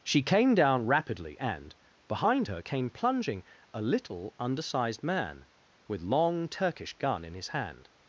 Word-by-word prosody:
She 145 -3 +4
came 225 - +6
down 130 - +5
rapidly 110 - 0
and, - - -5 0.3
behind 245 -2 +2
her, - - -6
came 130 -4 -3
plunging 235 - -1 0.3
a - - -6
little 90 - -2
undersized 125 -2 -2
man 85 - -2 0.4
with - - -5
long 165 - +2
Turkish 180 0 -3
gun 135 - -1
in 85 - -12
his 95 0 -8
hand. - - -6
135 Hz, 150 wpm, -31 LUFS, 110-170 Hz, 0.4 s, came